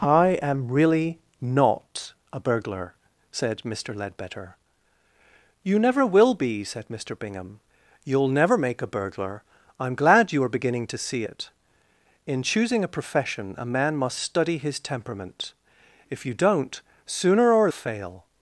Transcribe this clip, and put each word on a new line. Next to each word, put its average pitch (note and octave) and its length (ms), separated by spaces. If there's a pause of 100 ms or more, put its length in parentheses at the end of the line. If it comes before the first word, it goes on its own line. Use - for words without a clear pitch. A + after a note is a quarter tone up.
"I E3+ 400
am C#3 260
really D#3+ 520 (220)
NOT B2+ 720 (180)
a C3 60
burglar," G#2 560 (360)
said A2+ 320
Mister A2 300
Ledbetter. G2 640 (1040)
"You F#3+ 160
never B3+ 300
will G#3+ 260
be," A#2 300
said - 260
Mister A2 260
Bingham. G2+ 440 (440)
"You'll C3+ 260
never D#3+ 280
make B2 240
a B2 60
burglar. G2 560 (360)
I'm B2+ 140
glad F3+ 380
you C#3+ 120
are B2+ 60
beginning A#2+ 380
to B2 100
see A#2 260
it. - 280 (760)
In C3 180
choosing A3+ 380
a F3 140
profession B2 600
a B2 80
man C#3 320
must B2+ 220
study E3+ 380
his C#3+ 220
temperament. G#2 720 (580)
If - 160
you B2 80
don't, E3+ 480 (240)
sooner A3+ 460
or A3 200
fail. G2 540 (160)